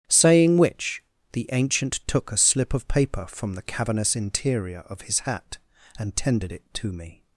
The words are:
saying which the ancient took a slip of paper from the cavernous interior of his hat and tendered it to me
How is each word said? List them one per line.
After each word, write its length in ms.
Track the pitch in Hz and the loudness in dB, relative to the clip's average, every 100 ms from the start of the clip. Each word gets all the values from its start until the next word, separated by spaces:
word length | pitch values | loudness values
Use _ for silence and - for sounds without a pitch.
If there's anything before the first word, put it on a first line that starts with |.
| _ | _
saying 480 | - 165 170 165 170 | 4 8 8 6 6
which 460 | 170 - - - _ _ _ | 4 2 -10 -10 _ _ _
the 160 | 120 - | -8 -4
ancient 500 | 127 135 - 135 - - | -2 0 0 -2 -6 -2
took 240 | 139 - | -2 -2
a 60 | 107 | 0
slip 360 | - 131 123 | 2 2 0
of 160 | 135 - | -2 0
paper 400 | 143 139 - 87 | 0 0 -2 -10
from 260 | - 104 | -8 -6
the 80 | 92 | -6
cavernous 540 | - - 117 110 107 | -8 -6 -2 0 -2
interior 680 | 123 101 - 135 123 92 87 | -2 -4 -4 -2 -2 -4 -10
of 200 | - 98 | -14 -16
his 180 | - - | -6 -6
hat 400 | - 110 _ - _ _ - - | -4 -8 _ -20 _ _ -20 -10
and 180 | 104 | -6
tendered 380 | - 143 113 92 | -4 0 0 -2
it 120 | 87 _ - | -12 _ -8
to 160 | 107 | -8
me 320 | 87 82 - _ | -8 -14 -20 _